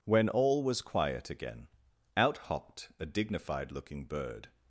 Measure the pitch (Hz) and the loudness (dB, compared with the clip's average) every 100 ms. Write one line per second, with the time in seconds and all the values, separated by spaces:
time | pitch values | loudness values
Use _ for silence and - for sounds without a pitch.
0 | - 110 110 113 135 143 135 120 - 92 | 6 4 6 4 4 4 2 -2 -2 0
1 | 73 62 - - 60 58 64 _ _ _ | 0 -2 -8 -8 -8 -8 -16 _ _ _
2 | _ - 127 151 - 71 - - - - | _ 2 2 2 -4 -4 -4 -18 -18 -10
3 | 78 104 107 90 - 69 67 69 - 73 | -4 -2 0 -2 -2 -4 -4 -8 -8 -10
4 | 64 73 64 55 55 _ _ | -6 -4 -4 -8 -16 _ _